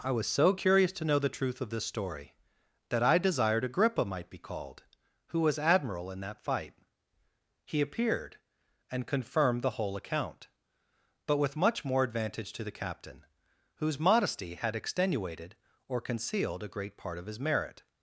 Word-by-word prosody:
I 130 - -2
was 115 -5 0
so 180 +7 +5
curious 190 -1 +5
to 170 -4 -5
know 145 -2 +4
the 140 -1 -1
truth 130 -1 -2
of 125 -4 -5
this 115 -1 -2
story, 85 -10 -5 0.5
that 120 0 +1
I 155 +7 +7
desired 125 - +2
Agrippa 215 - +3
might 95 -3 -7
be - - -14
called, - - -10 0.4
who 165 - -1
was 155 -1 +3
admiral 135 - +3
in 95 0 -8
that 105 +2 -8
fight. - - -3 0.9
He 150 - 0
appeared, 225 +11 -1 0.5
and 125 -1 -3
confirmed 130 -2 +1
the 130 +1 +1
whole 100 -5 -3
account: - - -4 0.8
but 150 - +4
with 145 0 0
much 225 +6 +3
more 130 -1 +3
advantage 110 -4 -4
to - - -6
the - - -6
captain, - - -9 0.5
whose 155 -2 -2
modesty 160 - +3
had 110 +6 -2
extenuated 110 - -2 0.3
or 125 -2 -1
concealed 120 - -2
a 105 - -9
great 100 -1 -6
part 85 -3 -7
of 85 - -9
his 110 +1 -8
merit. 155 +3 -1
130 Hz, 170 wpm, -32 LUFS, 105-155 Hz, 0.9 s, I